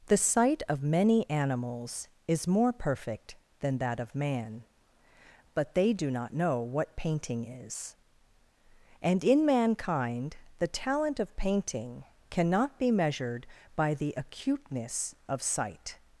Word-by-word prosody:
The 205 - +7
sight 240 +9 +5
of 145 -1 -1
many 200 +9 +5
animals 120 -4 -2 0.2
is 165 0 +1
more 225 +7 +5
perfect 130 - -5 0.3
than 140 -2 0
that 125 -2 -2
of 120 -2 -7
man, 120 -5 -4 0.9
but 150 - -2
they 195 +6 +5
do 155 -10 -2
not 120 -1 -5
know 165 -3 +1
what 130 +7 -3
painting 145 -8 -3
is; 125 +1 -9 1.1
and 180 +4 +2
in 285 +5 +7
mankind 170 - +1 0.2
the 175 - +2
talent 280 - -1
of 210 -5 -3
painting 195 - -2 0.3
cannot 190 +11 +2
be 250 -2 +3
measured 140 - 0 0.3
by 155 -1 +2
the 145 0 -3
acuteness 150 - -3
of - - -3
sight. - - -2
155 Hz, 130 wpm, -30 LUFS, 125-210 Hz, 1.1 s, The